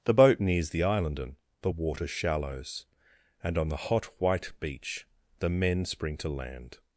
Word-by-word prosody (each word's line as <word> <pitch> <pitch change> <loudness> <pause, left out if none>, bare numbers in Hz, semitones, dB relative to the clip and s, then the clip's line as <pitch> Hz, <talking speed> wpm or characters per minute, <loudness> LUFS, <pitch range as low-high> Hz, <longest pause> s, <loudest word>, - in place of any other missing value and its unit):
The 115 - +5
boat 135 -1 +10
nears 90 -5 +2
the 85 +2 0
island; 85 -8 +1
and 65 +1 -8 0.3
the 95 - +1
water 80 -4 -2
shallows, 70 -5 -3 0.6
and 85 0 -1
on 80 -1 +1
the 75 - -2
hot 115 +7 0
white 90 0 +1
beach 70 -5 -6 0.3
the 85 - +1
men 90 0 +2
spring 80 -2 -4
to 80 - -4
land. 65 -4 -8
80 Hz, 170 wpm, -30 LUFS, 75-90 Hz, 0.6 s, boat